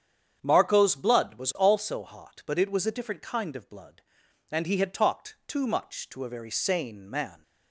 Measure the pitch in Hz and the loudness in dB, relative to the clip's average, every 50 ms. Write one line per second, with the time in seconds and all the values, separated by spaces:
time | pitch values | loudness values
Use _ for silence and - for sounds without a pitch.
0 | _ _ _ _ _ _ _ _ - 143 151 175 190 - 208 208 202 185 - 139 | _ _ _ _ _ _ _ _ 2 6 6 6 6 6 6 6 6 4 2 0
1 | 139 208 247 202 131 - 110 110 127 123 - - 190 196 214 208 - - 143 113 | 2 4 4 4 2 0 -8 -6 -6 -6 0 4 4 4 4 4 0 -4 -4 -6
2 | 98 - 107 101 82 - _ - - - 147 165 190 196 196 190 170 220 220 247 | -6 -10 -14 -16 -18 -18 _ -14 -6 -4 0 0 0 0 0 -2 -2 -2 -4 -4
3 | 233 - 202 156 - - - 233 214 165 127 123 - _ 104 98 87 76 _ _ | -6 -6 -8 -10 -8 -6 -6 -4 -4 -4 -8 -10 -12 _ -16 -16 -16 -18 _ _
4 | _ _ _ _ _ _ _ _ _ _ 151 160 165 156 202 180 190 185 - - | _ _ _ _ _ _ _ _ _ _ -4 -4 -2 -2 0 0 0 -2 0 2
5 | 220 156 98 - _ - - _ _ - - 285 269 233 185 110 - _ - - | 2 2 2 0 _ -18 -18 _ _ -8 -4 -4 -2 0 -2 -2 -4 _ -12 -12
6 | - _ - 131 131 120 120 117 117 113 - - - - 185 175 147 117 107 101 | -12 _ -10 -8 -8 -8 -8 -10 -8 -6 -4 -2 0 0 0 0 -2 -6 -10 -12
7 | 95 98 120 147 143 98 87 - _ _ _ _ _ _ | -12 -6 -4 -4 -4 -6 -8 -18 _ _ _ _ _ _